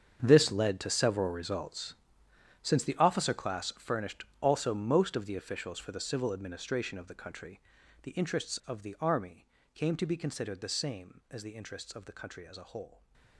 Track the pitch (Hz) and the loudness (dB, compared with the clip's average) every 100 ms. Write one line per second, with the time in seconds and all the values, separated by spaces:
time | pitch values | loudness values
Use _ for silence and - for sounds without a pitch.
0 | _ - 117 151 - 98 107 95 98 - | _ -2 10 10 10 2 2 0 -2 2
1 | 120 101 92 87 87 95 - - - - | 2 2 0 -2 -4 -4 -6 -10 -12 -14
2 | _ _ _ - - - - 147 - 131 | _ _ _ -20 -20 -12 2 2 2 4
3 | 170 185 - - 104 92 - - - 113 | 6 6 -2 -2 -2 -4 -6 -10 -4 -2
4 | 104 - - - 139 143 127 104 107 156 | -2 -8 -16 0 2 4 0 -2 4 4
5 | 190 127 101 95 - 95 95 87 - 95 | 4 -2 -4 -8 -6 -8 -8 -10 -10 -8
6 | - 135 123 95 95 85 - 127 - 95 | -4 -2 -2 -2 -6 -10 -4 -4 -2 -8
7 | 87 - 87 - 85 98 _ - - - | -12 -12 -12 -12 -14 -16 _ -20 -20 -14
8 | - 185 175 165 - - - 113 104 98 | -8 -4 -2 -2 -4 -10 -8 -8 -8 -4
9 | 160 151 90 - _ _ _ - 151 165 | 0 0 -2 -14 _ _ _ -2 0 0
10 | 165 170 151 - 107 95 101 - 151 104 | 0 0 -2 -4 -6 -4 -4 -2 -4 -6
11 | 92 - _ 117 107 110 101 98 - 113 | -12 -20 _ -12 -10 -12 -12 -12 -10 -12
12 | 95 - 104 - 82 92 90 113 95 - | -14 -12 -12 -12 -14 -16 -12 -12 -12 -18
13 | _ - - | _ -20 -20